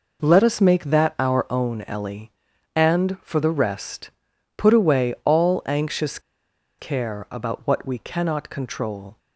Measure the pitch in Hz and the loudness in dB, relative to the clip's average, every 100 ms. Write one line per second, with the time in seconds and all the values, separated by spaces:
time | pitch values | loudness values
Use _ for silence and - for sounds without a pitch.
0 | _ _ 151 175 226 - 190 180 143 151 | _ _ 4 6 6 4 4 4 2 2
1 | 160 - 131 131 - 127 123 113 - 104 | 2 0 0 0 0 -2 -2 -4 -6 -6
2 | 101 101 110 _ _ _ _ 160 160 175 | -6 -10 -14 _ _ _ _ 0 2 2
3 | 185 185 - 156 156 156 110 101 - - | 0 -4 -4 -2 0 0 -2 -2 -12 -16
4 | - _ _ _ _ - 208 226 175 135 | -20 _ _ _ _ 0 4 4 4 2
5 | 123 120 - 160 175 180 - 147 151 - | 0 -2 0 2 2 0 -2 -4 -4 -4
6 | 147 - _ _ _ _ _ _ - 139 | -6 -6 _ _ _ _ _ _ -6 -4
7 | 117 104 101 123 113 113 - 135 135 127 | -4 -8 -10 -8 -6 -6 -2 -2 -2 -8
8 | - 175 175 151 - - 127 - 110 104 | -6 -4 -2 -4 -6 -8 -8 -6 -6 -6
9 | 98 - _ | -12 -20 _